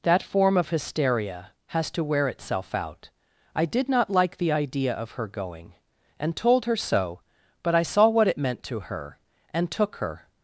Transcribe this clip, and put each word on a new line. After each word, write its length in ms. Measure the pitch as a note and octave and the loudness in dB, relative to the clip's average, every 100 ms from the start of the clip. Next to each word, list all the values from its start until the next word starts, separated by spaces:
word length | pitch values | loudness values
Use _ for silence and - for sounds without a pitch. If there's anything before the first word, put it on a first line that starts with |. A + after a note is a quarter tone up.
That 200 | E3+ F3+ | 2 2
form 340 | - G3 G3 F#3+ | 2 2 4 4
of 140 | E3 | 2
hysteria 800 | D#3+ - - C3+ A#2+ G2+ F2+ F#2 _ _ | -4 -2 0 2 2 -2 -8 -14 _ _
has 240 | E3 D#3 | -4 -2
to 120 | - | -4
wear 240 | D3+ D3 C#3 | -2 0 0
itself 460 | - - G2 - | -4 -4 -4 -2
out. 360 | G2+ E2 D#2 - _ _ _ _ | -6 -6 -10 -20 _ _ _ _
I 100 | - | -2
did 220 | E3 A#3+ C#4 | 0 0 0
not 220 | B3+ A3+ | 0 2
like 280 | F#3 F3+ - | 2 2 0
the 140 | E3 | 0
idea 420 | D3+ C#3+ C#3 C3 | 0 -2 -2 -2
of 180 | G#2 A2+ | -2 -6
her 160 | - G#2+ | -6 -6
going, 480 | G#2 F#2 E2 E2+ - _ _ _ _ | -6 -8 -10 -16 -20 _ _ _ _
and 180 | D#3 D#3+ | -4 0
told 280 | A#3 B3+ A#3+ | 2 4 2
her 120 | A3+ | -4
so, 420 | - G#2 F2+ F2+ _ _ _ _ | 0 0 0 -8 _ _ _ _
but 120 | E3+ E3 | 0 2
I 80 | |
saw 240 | E3+ G#3 A3 | 2 4 4
what 200 | A3+ G3+ | 6 2
it 100 | - | 2
meant 260 | C#3 B2 | -2 -4
to 180 | - A#2 | -6 -8
her, 380 | - F2+ D2 - _ _ _ | -6 -8 -8 -14 _ _ _
and 160 | E3 F3 | -4 -4
took 280 | - G#3 - | 0 -2 -2
her. 320 | F2+ D#2+ _ _ | -6 -6 _ _